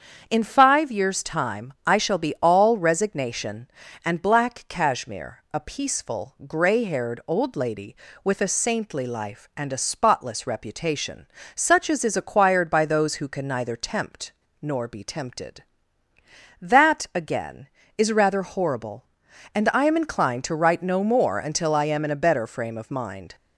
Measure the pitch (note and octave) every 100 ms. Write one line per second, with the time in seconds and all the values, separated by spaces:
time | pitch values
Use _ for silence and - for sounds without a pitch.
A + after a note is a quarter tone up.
0 | - - - A3+ G#3+ - C4 C#4+ D4+ G#3
1 | F#3+ F#3+ - E3 B2 G2+ B2 - - G3+
2 | - F#3 D#3 - E3+ F3+ G#3+ A3+ E3 E3
3 | G#3 D3 B2 - A2 G#2 B2 _ - -
4 | E3 E3+ F#3+ A3+ A#3+ - - F3+ D#3 B2
5 | - F#2+ C2 - _ D3+ - - C#4 -
6 | - A2 G#2 _ C#3 D#3+ F3 A3+ G#3+ C3+
7 | A#2+ A#2 - E3+ C4+ D3+ B2 G#2 G2+ -
8 | - - F#3+ G3 F#3+ - A#3+ A3+ G#3 C#3+
9 | B2 A#2 G#2+ G#2 - - C#3+ B2+ - -
10 | A3+ - B2+ - - A2+ A2+ - E3 C#3+
11 | - - - - - - - F4 - D4+
12 | A3+ G#3+ - G#3 F#3+ F#3 E3 D#3 D#3 D#3
13 | D#3 - C#3+ C#3+ C#3 B2+ A#2+ A#2 - G#3
14 | - - - _ _ _ D3 C3 A#2 G#2+
15 | - - B2+ - B1+ - _ _ _ _
16 | _ _ _ - - _ F3 B3+ D#4 D4+
17 | - F3+ D#3 B2+ D2+ C2 C#3 _ _ -
18 | A3 G#3+ G3 G3 F#3 - E3+ B2 A2 G#2
19 | _ _ _ - - G#3+ G#3+ B3 D4 E4
20 | D#4 - D3+ A#2+ - D#3 E3 F3 F#3 F#3
21 | G#3 B3 C#3+ G2 D3 D3+ D#3+ D3+ D3 D3+
22 | D3+ C#3+ E3 C#3 A2 - A2+ A2 A2 C3+
23 | A2 G2 F#2 - _